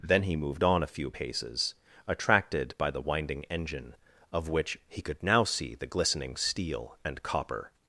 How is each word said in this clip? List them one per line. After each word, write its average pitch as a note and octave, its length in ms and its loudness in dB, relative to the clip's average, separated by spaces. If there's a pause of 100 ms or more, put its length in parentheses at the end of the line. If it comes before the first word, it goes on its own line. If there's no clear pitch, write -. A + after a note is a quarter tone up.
Then F2+ 200 6
he F#2 120 0
moved D2+ 280 0
on F2+ 180 6
a D2 60 -2
few C2+ 240 -6
paces, A#1+ 640 -6 (320)
attracted F#2 720 2
by D2 140 0
the C2+ 80 -4
winding D2 500 -2
engine, D2 460 -6 (380)
of E2 160 0
which D#2+ 280 0 (120)
he - 120 -8
could - 220 -6
now G#2+ 220 6
see A#1 320 -4
the C2+ 100 -8
glistening C#2+ 480 -2
steel C#2+ 720 -4
and C#2+ 180 -6
copper. - 480 -4 (180)